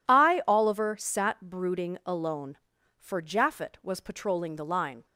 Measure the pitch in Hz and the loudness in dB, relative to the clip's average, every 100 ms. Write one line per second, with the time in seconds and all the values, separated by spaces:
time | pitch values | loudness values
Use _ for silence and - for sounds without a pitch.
0 | - 262 311 359 - 208 214 208 214 214 | 6 8 8 4 2 4 4 2 -4 -4
1 | - 214 202 - 185 180 180 180 175 180 | -4 0 0 -2 -10 -4 -2 -2 -4 -6
2 | - 175 160 151 139 147 _ _ _ _ | -6 -4 -2 -4 -8 -14 _ _ _ _
3 | - 190 156 196 277 - 165 - - 185 | -8 -8 -2 0 0 -2 -12 -10 -10 -8
4 | - - 208 180 170 156 147 180 151 117 | -10 -8 -4 -4 -4 -8 -4 -2 -2 -8
5 | _ | _